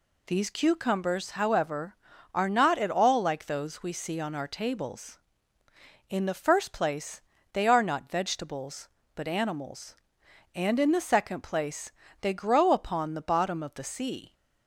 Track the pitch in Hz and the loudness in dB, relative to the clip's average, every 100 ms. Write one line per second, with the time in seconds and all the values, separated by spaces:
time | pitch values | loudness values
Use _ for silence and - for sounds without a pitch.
0 | _ _ - 180 208 - 302 330 254 196 | _ _ -4 -2 -2 0 0 2 0 0
1 | 180 185 - 190 214 214 156 147 170 _ | 0 -2 -4 -4 2 2 0 -4 -8 _
2 | _ - - - 190 214 302 349 202 180 | _ -20 -6 -2 0 4 4 4 0 4
3 | 233 262 175 156 - 147 151 - 175 170 | 6 6 2 -2 -4 -4 -4 -8 -8 -8
4 | - 160 151 151 139 - 226 247 131 - | -8 -6 -6 -6 -8 -4 -4 -4 -8 -8
5 | - - _ _ _ _ _ _ - _ | -16 -20 _ _ _ _ _ _ -20 _
6 | _ 190 190 185 - 370 - - 160 143 | _ -4 -4 -2 4 4 2 -2 0 0
7 | - - _ _ _ 196 208 240 202 143 | -8 -16 _ _ _ 0 6 6 4 -4
8 | - 175 185 - 156 143 135 - - _ | -4 -4 -4 -6 -8 -8 -10 -14 -18 _
9 | _ - 156 180 220 156 131 - - _ | _ -10 -4 -2 -2 -4 -10 -14 -16 _
10 | _ _ _ - _ 180 185 240 285 349 | _ _ _ -20 _ -2 2 4 6 4
11 | - 220 - 180 - 165 147 - - _ | 4 2 2 -10 -4 -2 -2 -8 -16 _
12 | - _ 202 190 202 254 370 254 - 170 | -20 _ -4 -2 2 4 6 4 2 -4
13 | 156 156 - 170 190 165 147 - 131 - | -2 -6 0 2 2 -2 -6 -10 -12 -6
14 | 262 156 - _ _ _ | -6 -6 -12 _ _ _